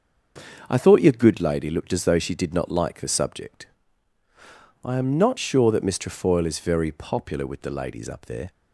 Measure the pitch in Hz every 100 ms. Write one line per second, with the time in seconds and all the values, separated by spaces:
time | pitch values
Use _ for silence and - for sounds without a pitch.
0 | _ _ _ - - - - 123 185 208
1 | 160 113 113 92 82 73 76 82 - 92
2 | - 85 - 85 87 85 - 87 85 -
3 | - - 73 - - _ - _ _ _
4 | _ _ _ _ - - - _ 123 127
5 | 131 147 220 254 - 135 113 107 95 -
6 | - - 92 87 82 - 87 85 80 -
7 | - 120 - 71 67 69 69 69 65 57
8 | 60 67 - 58 85 _ _